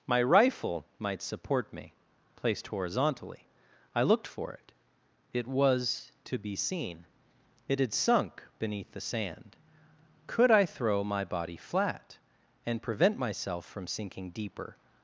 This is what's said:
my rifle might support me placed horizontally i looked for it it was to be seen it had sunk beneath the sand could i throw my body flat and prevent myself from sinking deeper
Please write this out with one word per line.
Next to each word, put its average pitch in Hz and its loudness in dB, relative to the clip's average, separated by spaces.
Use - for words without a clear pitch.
my 123 4
rifle 127 2
might 98 -2
support - -2
me 85 -12
placed - -2
horizontally 98 -2
i 120 4
looked 202 4
for - -6
it - -18
it 120 -2
was 131 2
to 127 -4
be 104 -4
seen 92 -6
it 135 2
had 127 0
sunk 160 2
beneath 104 -4
the 98 -10
sand 101 -6
could 247 4
i 208 8
throw 104 0
my 101 0
body 87 -2
flat - -4
and 117 -2
prevent 143 2
myself 98 -4
from 92 -10
sinking 95 -6
deeper 95 -8